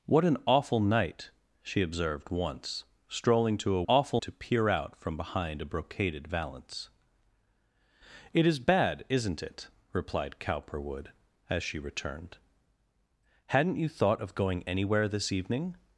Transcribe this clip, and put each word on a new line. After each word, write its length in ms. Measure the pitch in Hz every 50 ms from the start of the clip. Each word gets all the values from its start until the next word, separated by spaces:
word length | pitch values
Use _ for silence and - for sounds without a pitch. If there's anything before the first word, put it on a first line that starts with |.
| _
"What 180 | - 127 156 170
an 120 | 180 147 - -
awful 320 | - 123 143 135 - 123 113
night!" 500 | 104 101 110 117 95 78 - - - - _ _ _ _ _ _
she 220 | _ - - 104 95
observed 480 | 80 82 85 85 80 76 73 - -
once, 540 | 87 87 90 78 67 - - - - - - _ _ _ _
strolling 500 | _ - - - 123 117 113 117 113 107 101
to 160 | - 104 95
a 80 | 92 87 -
awful 320 | 123 139 139 - -
to 160 | 117 - -
peer 360 | - _ - - 120 117 110
out 280 | 107 95 80 71 - -
from 200 | _ - 90 80
behind 460 | 76 80 - - 95 87 80 76 73
a 40 | 78
brocaded 640 | 73 - 82 80 _ - - 101 92 78 73 71
valance. 640 | 80 87 85 80 69 67 64 - - - - - - _ _ _ _ _ _ _ _ _ _ _ _ _ _ _ _ _ _ _ _ _ _ - - - - - - -
"It 140 | 170 160
is 100 | 170 160
bad, 480 | 131 123 - 185 190 135 92 76 69 -
isn't 360 | _ 131 131 113 101 80 - -
it?" 240 | - - - - - _ _ _ _
replied 480 | - 92 85 - - 82 71 71 - _
Cowperwood, 720 | - - 82 73 - - - 73 71 71 67 69 - - - _ _ _ _ _ _ -
as 120 | 92 85
she 160 | - - -
returned. 600 | 78 71 71 - - - 73 67 78 87 90 - - _ _ _ _ _ _ _ _ _ _ _ _ _ _ _ _ _ _ _ _ _
"Hadn't 280 | - - 131 156 185 -
you 120 | 175 165
thought 320 | 151 - - 110 98 90 -
of 140 | 104 95 -
going 300 | - 98 95 92 87 -
anywhere 440 | 87 90 95 101 98 107 107 107
this 240 | 101 104 104 98 -
evening?" 440 | 101 95 92 - 117 131 170 185 175 - _ _ _